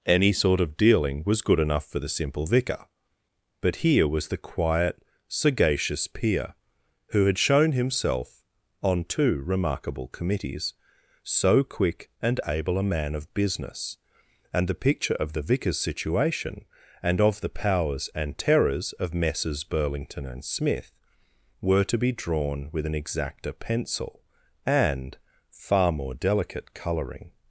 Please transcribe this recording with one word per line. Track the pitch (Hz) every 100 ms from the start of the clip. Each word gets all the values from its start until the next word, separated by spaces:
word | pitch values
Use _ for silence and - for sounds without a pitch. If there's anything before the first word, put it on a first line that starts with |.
Any | - 90 98
sort | 98 95 92
of | 82 76
dealing | 110 104 71 71 90
was | 107
good | - 82
enough | 78 73
for | - 71
the | 73
simple | - 73 73 78
vicar; | 123 127 - - _ _ _ _ _ _ _
but | 95 -
here | 165 131 78
was | 78 -
the | -
quiet, | - - 82 80 87 - _ _ _
sagacious | - 151 131 82 73 - 73 -
peer, | - 110 85 60 - _ _ _ _ _
who | 107 98
had | 95
shown | - 139 160
himself, | 127 127 - 82 64 - _ _ _ _ _
on | 98 90
two | 85 - 143 73
remarkable | 73 95 85 67 - 65 64
committees, | - 87 101 67 78 - _ _ _ _ _
so | - - 92 117
quick | 139 - 92 - - _
and | 117 123 -
able | 78 78 92
a | 98
man | 82 73
of | 76 71
business, | - 101 - - - - - _ _ _ _ _
and | 87 90
the | 92 131
picture | - -
of | - 78
the | 78
vicar's | 76 131 98 -
situation, | - 76 82 90 156 - - - _ _ _ _
and | 90 90
of | 107 101
the | 92
powers | - 104 92 78 69 -
and | 78 76 -
terrors | - 156 78 69 -
of | - 90
Messrs | 85 82 - 82 73
Burlington | - 78 73 71 67 -
and | 67 62
Smith, | - - 151 67 - _ _ _ _ _ _ _
were | 95 95
to | 98 113
be | 123
drawn | 120 - 78 71 71 71
with | 80 78
an |
exacter | 78 76 80 69 - 76
pencil, | - - 113 - - - - _ _ _ _
and | - 143 92 67 65 - _ _ _
far | - - 98 90
more | 78 67
delicate | 65 92 104 90 - -
colouring. | - 85 82 65 - 90 _ _